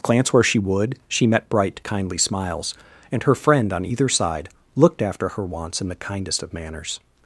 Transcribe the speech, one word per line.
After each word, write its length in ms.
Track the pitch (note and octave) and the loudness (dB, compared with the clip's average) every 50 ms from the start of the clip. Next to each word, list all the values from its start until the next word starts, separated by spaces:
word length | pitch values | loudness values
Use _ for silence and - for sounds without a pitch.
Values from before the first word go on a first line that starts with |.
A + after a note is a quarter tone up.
| - | 2
Glance 300 | - A#2 A#2+ C3 - - | 4 4 4 4 4 4
where 100 | B2 A2 | 4 4
she 140 | - - | 4 2
would, 400 | A2+ G2 F#2+ F#2+ G2 G#2 B2+ C3 - _ | 0 0 0 0 0 -2 -2 -4 -10 _
she 200 | _ - - C3 | _ -2 2 2
met 220 | A2+ A2 G#2+ - _ | 4 4 2 0 _
bright, 340 | - G#2+ G2 F#2 - - _ | 0 0 0 0 -4 -8 _
kindly 340 | - A2 G2+ F#2+ F2+ F2+ | -6 -4 -4 -4 -4 -2
smiles, 560 | F2 - - G#2 F#2+ F#2+ F2+ E2+ D#2+ - - - - - - - - - - | -2 -2 -2 -2 -4 -4 -4 -6 -6 -6 -10 -12 -12 -20 -20 -20 -20 -10 -6
and 100 | - A#2 - | -6 0 2
her 120 | C#3+ B2+ | 2 2
friend 360 | - - D3+ D3+ C#3 A2 G2 | 2 4 4 4 4 2 0
on 140 | F#2 F2 F2+ | -2 -4 -4
either 240 | F2+ A#2+ A#2 C#3 B2+ | -4 0 0 0 0
side 400 | - - G#2 E2+ D#2+ D2+ D#2+ - - _ _ _ _ | 2 0 0 -2 -2 -4 -8 -12 -18 _ _ _ _
looked 260 | C3 D3+ F3 - - | 6 6 6 6 2
after 280 | A2 G2 F#2 - G2 F2+ | -4 -4 -2 -2 -4 -4
her 160 | - - G2+ | -4 -6 -6
wants 340 | F2+ F2 E2 E2 E2 - - | -6 -6 -6 -8 -6 -6 -6
in 100 | G2 F2+ | -6 -6
the 60 | F2+ | -6
kindest 460 | _ - - G2+ G2 F#2+ - - - | _ -8 -8 -6 -6 -4 -4 -4 -6
of 120 | - D#2+ - | -6 -8 -10
manners. 460 | E2+ E2 D#2 D#2 D#2 D#2 - - - _ _ _ _ _ | -10 -10 -10 -10 -10 -10 -10 -12 -12 _ _ _ _ _